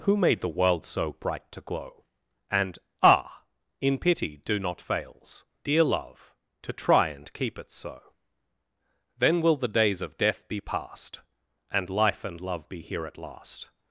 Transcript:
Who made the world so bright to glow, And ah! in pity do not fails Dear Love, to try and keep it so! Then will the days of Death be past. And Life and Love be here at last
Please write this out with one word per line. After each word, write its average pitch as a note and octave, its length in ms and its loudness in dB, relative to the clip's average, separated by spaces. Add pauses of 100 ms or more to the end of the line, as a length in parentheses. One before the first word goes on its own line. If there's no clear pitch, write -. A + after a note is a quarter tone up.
Who G3+ 160 2
made D#3+ 240 2
the F2+ 80 -2
world F2 360 4
so D#2+ 280 -2
bright - 380 -6
to - 100 -12
glow, D2+ 440 -8 (440)
And G2 300 -2 (240)
ah! A#2+ 400 4 (360)
in C#3 200 0
pity E2+ 460 -2
do G#2 140 -2
not F#2 220 -4
fails - 680 -8 (180)
Dear D#3 200 2
Love, D#2 520 -4 (280)
to - 100 -8
try A2+ 360 4
and C#2+ 240 -12
keep - 260 -6
it D#2+ 100 -14
so! - 440 -12 (1040)
Then D#3 240 2
will D#3+ 160 4
the C3 100 -2
days G#2 340 2
of E2+ 160 -6
Death - 300 0
be G#2 140 -4
past. - 580 -8 (500)
And G2 200 -2
Life G2+ 340 2
and F2+ 160 -8
Love F2 320 -6
be F2+ 120 -8
here E2 260 -6
at D2+ 100 -14
last - 540 -12 (200)